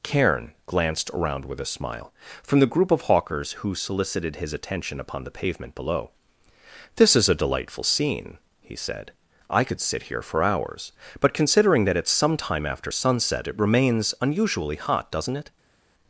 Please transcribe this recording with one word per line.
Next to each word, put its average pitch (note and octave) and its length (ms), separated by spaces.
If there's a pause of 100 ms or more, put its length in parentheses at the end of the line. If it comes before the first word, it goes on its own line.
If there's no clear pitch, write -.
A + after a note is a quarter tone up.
Cairn D#2+ 500 (120)
glanced E2 480
around C#2+ 320
with C2+ 140
a C2+ 60
smile, - 460 (300)
from - 180
the C3+ 60
group F#3 240
of D#3 120
hawkers D#2+ 520
who G2 220
solicited F#2+ 640
his D2+ 160
attention E2 460
upon C2 260
the - 120
pavement - 380
below. C2+ 340 (880)
"This A3 200
is G#2+ 140
a F2+ 60
delightful C2 480
scene," - 560 (240)
he - 120
said. - 360 (360)
"I A2+ 160
could - 180
sit - 220
here A#1 200
for - 180
hours; C#2 500 (280)
but - 160
considering D#3+ 500
that F2+ 120
it's E2+ 140
some D#3 240
time D2+ 300
after C#2 260
sunset - 580
it D2 120
remains A2+ 600
unusually B2 560
hot, - 340
doesn't G2+ 240
it?" D3 160 (580)